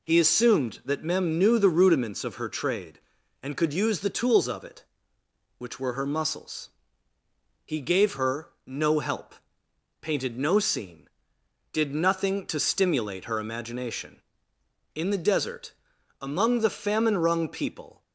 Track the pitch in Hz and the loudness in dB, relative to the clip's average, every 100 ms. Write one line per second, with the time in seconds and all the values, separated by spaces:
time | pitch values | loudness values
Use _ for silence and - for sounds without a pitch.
0 | - 170 160 - 233 190 120 - 127 139 | 4 4 4 4 6 6 2 -4 -4 -4
1 | 156 185 175 160 202 233 190 160 185 151 | 0 0 0 4 4 6 4 6 6 4
2 | 113 98 123 101 113 - 139 113 87 78 | 0 -4 -8 -6 -8 -4 -2 -4 -8 -18
3 | _ _ _ _ 135 143 165 156 220 196 | _ _ _ _ -10 -2 0 2 0 0
4 | 196 - 247 220 123 98 90 - _ _ | -2 -2 2 2 2 -8 -10 -18 _ _
5 | _ _ _ _ _ _ 123 - 131 123 | _ _ _ _ _ _ -12 -6 -4 -2
6 | 139 151 156 - - - - _ _ _ | -2 -2 -2 -6 -12 -14 -16 _ _ _
7 | _ _ _ _ _ _ - 156 135 180 | _ _ _ _ _ _ -6 -6 0 2
8 | 208 131 131 139 165 _ - 135 151 156 | 2 2 -2 -2 -8 _ -10 -2 2 2
9 | 135 104 - - _ _ _ _ _ _ | 0 -6 -8 -20 _ _ _ _ _ _
10 | - 147 127 117 147 202 202 131 92 82 | -6 -4 -4 -2 2 2 2 -4 -6 -16
11 | 80 _ _ _ _ _ _ 156 147 147 | -20 _ _ _ _ _ _ -4 -2 0
12 | 180 196 190 196 - 151 - - 185 143 | 0 0 -2 -2 -4 -4 -2 0 2 2
13 | 104 95 101 110 107 113 113 120 123 - | -2 -8 -6 -6 -4 -8 -8 -6 -6 -8
14 | 78 - _ _ _ _ _ _ _ - | -12 -18 _ _ _ _ _ _ _ -6
15 | 180 202 165 185 104 82 - _ _ _ | -2 0 2 2 0 -8 -16 _ _ _
16 | _ _ 135 151 226 240 214 - 202 214 | _ _ -6 0 2 2 0 0 -2 2
17 | 226 196 165 170 160 - 135 - 73 - | 2 2 2 2 -2 -2 -4 -4 -16 -20
18 | _ | _